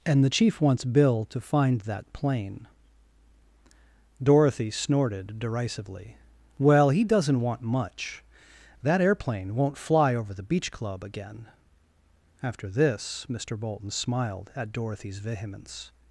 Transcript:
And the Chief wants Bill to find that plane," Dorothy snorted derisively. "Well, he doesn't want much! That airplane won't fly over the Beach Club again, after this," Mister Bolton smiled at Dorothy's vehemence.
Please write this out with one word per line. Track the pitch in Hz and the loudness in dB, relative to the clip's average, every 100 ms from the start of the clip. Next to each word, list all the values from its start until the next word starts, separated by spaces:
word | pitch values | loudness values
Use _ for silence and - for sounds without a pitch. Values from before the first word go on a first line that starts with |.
And | - 139 | 4 4
the | 135 | 4
Chief | - 226 - | 4 2 4
wants | 151 127 127 | 2 2 2
Bill | 123 139 113 110 | 4 4 2 -2
to | 127 | -8
find | - 147 135 120 | -2 2 2 0
that | 107 101 - | -2 -8 -10
plane," | - 139 127 98 98 - _ _ _ _ _ _ _ _ _ _ _ _ _ _ _ | -6 -4 -2 -6 -12 -16 _ _ _ _ _ _ _ _ _ _ _ _ _ _ _
Dorothy | 135 147 147 - 110 | 6 6 6 2 -6
snorted | - - 143 131 98 95 110 | -4 0 2 2 -2 -10 -6
derisively. | 117 117 120 - 101 92 104 - _ _ _ - | -4 -4 -4 -8 -12 -14 -16 -20 _ _ _ 2
"Well, | 139 147 143 | 6 8 6
he | 156 | 4
doesn't | 226 214 143 131 | 4 2 4 0
want | 120 120 | 0 -4
much! | 117 131 101 - - - _ _ - - - - | -2 -2 -2 -8 -14 -14 _ _ -20 -20 -20 -6
That | 131 185 | 0 2
airplane | 185 208 - 104 95 113 | 4 2 -2 -4 -4 0
won't | 139 143 | -2 -2
fly | - 160 143 120 | 2 4 4 2
over | 104 | -4
the | 98 98 | -10 -2
Beach | - - | -2 -2
Club | - 107 95 | -8 -10 -8
again, | 101 104 101 110 113 _ _ _ _ _ _ _ _ _ | -12 -12 -12 -16 -18 _ _ _ _ _ _ _ _ _
after | 127 - 98 | -8 -8 -6
this," | 101 151 104 - - - | 0 0 0 -10 -12 -8
Mister | 117 - 110 | -8 -8 -8
Bolton | 113 101 101 | -8 -8 -8
smiled | - - 123 117 95 104 | -6 -4 -2 -2 -6 -12
at | - 110 | -10 -8
Dorothy's | 117 113 104 101 98 | -6 -8 -8 -10 -10
vehemence. | 107 110 104 101 - - - _ _ | -8 -8 -10 -12 -16 -18 -18 _ _